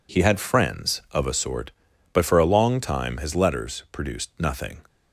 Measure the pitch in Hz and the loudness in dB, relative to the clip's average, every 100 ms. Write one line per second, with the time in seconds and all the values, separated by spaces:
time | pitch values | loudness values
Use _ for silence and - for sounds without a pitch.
0 | _ 92 92 98 - 127 76 - - - | _ 2 4 2 0 2 2 -2 -6 -6
1 | _ 76 65 - - 62 58 _ _ _ | _ -2 -2 -4 -4 -6 -8 _ _ _
2 | _ 90 85 87 82 104 117 127 - 67 | _ 0 4 4 6 4 4 0 -2 -4
3 | 62 62 73 80 92 64 57 - - - | -4 -6 -4 2 2 0 -8 -12 -12 -8
4 | 73 55 - - 80 67 50 - _ _ | -8 -8 -12 -4 -4 -4 -10 -12 _ _
5 | _ | _